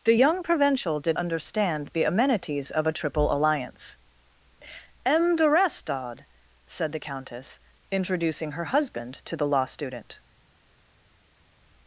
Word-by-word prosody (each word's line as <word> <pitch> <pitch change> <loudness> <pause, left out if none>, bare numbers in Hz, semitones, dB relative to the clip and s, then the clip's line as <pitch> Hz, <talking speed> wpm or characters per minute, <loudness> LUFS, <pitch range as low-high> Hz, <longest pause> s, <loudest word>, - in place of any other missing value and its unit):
The 230 0 +6
young 310 +10 +4
provincial 280 - +2
did 160 +2 -1
understand 165 -2 -1
the 165 - +1
amenities 185 - +1
of 155 0 -1
a 160 - +2
triple 150 -2 0
alliance. 150 -2 0 1.1
"M. 330 +5 +3
de 315 -1 +5
Restaud," 140 - +1 0.4
said 155 - 0
the 155 - -5
Countess, 135 -3 -5 0.3
introducing 170 -5 0
her 170 +3 -5
husband 150 - -1
to - - -3
the 145 - 0
law 140 -2 +2
student. 130 -4 -5
160 Hz, 120 wpm, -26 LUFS, -, 1.1 s, The